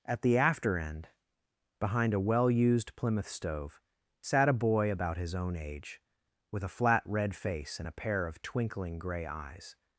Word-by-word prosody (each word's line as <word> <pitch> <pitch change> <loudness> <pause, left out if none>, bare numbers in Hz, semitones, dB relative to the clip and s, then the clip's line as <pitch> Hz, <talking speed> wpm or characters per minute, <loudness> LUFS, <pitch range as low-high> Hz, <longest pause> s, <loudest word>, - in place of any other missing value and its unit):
At 120 - -4
the 120 -1 +6
after 125 - +3
end, 80 0 -9 0.7
behind 110 +1 +1
a - - +2
well 115 +5 +4
used 120 -1 +3
Plymouth 110 -4 -1
stove, 75 -4 -7 0.4
sat 140 0 +5
a - - +5
boy 110 -3 +3
about 90 -3 -3
his 90 0 -5
own 90 -1 -3
age, 75 -3 -10 0.5
with 105 -1 -5
a 95 - -7
flat 115 -2 +4
red 105 -2 -1
face 75 -6 -5
and 85 - -7
a 85 - -8
pair 100 0 -2
of 80 0 -10
twinkling 100 -8 -4
gray 85 -1 -5
eyes. 75 - -11
100 Hz, 175 wpm, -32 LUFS, 85-115 Hz, 0.7 s, the